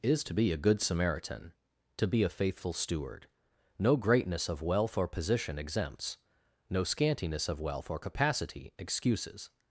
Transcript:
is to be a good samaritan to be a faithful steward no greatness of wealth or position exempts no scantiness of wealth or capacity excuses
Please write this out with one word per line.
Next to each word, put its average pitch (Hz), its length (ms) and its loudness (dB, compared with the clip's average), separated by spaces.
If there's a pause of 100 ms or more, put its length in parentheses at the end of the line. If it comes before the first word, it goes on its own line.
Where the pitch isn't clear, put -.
is 147 220 2
to - 100 -6
be 101 180 4
a 80 60 0
good 104 240 6
samaritan 85 720 0 (440)
to - 100 2
be 107 160 4
a 92 60 2
faithful 92 440 -2
steward 69 540 -4 (500)
no 117 180 4
greatness 101 540 2
of 80 140 -4
wealth 98 340 2
or 92 100 2
position 82 520 -2
exempts 76 580 -6 (500)
no 92 140 0
scantiness 92 680 -2
of 78 140 -4
wealth 71 300 -4
or 80 80 -4
capacity - 800 -4
excuses - 720 -2 (180)